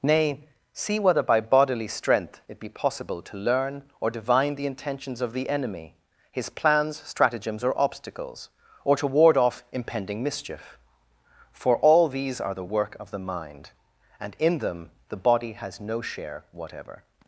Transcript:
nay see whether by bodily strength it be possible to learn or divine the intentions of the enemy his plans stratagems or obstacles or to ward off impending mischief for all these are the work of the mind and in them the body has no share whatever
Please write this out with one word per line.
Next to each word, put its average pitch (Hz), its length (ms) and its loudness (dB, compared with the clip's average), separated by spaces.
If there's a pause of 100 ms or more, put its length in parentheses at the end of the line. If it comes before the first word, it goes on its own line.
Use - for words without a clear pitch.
nay 151 360 2 (340)
see - 240 -4
whether 185 240 4
by 117 200 4
bodily 127 460 4
strength - 600 0
it 107 120 -14
be 107 100 -12
possible 98 520 -4
to - 160 -12
learn 131 460 -2 (160)
or 113 100 0
divine 123 460 2
the 143 100 -8
intentions 135 560 -6
of 113 120 -4
the 127 140 -4
enemy 101 460 -4 (380)
his 123 180 -6
plans 151 560 0
stratagems 113 580 0
or 127 160 0
obstacles - 720 -6 (340)
or 139 140 4
to - 80 -4
ward 156 320 6
off 123 340 2
impending 110 520 -6
mischief - 560 -8 (720)
for 120 260 2
all 160 300 8
these 135 340 -4
are 98 140 -4
the 92 100 -6
work 104 380 -2
of 104 100 -12
the 101 80 -8
mind 82 520 -8 (500)
and 104 180 -10
in 165 200 2
them 87 320 -6 (180)
the 104 80 -8
body 117 380 2
has 101 260 -10
no 110 200 -6
share 76 520 -10
whatever 80 500 -14 (240)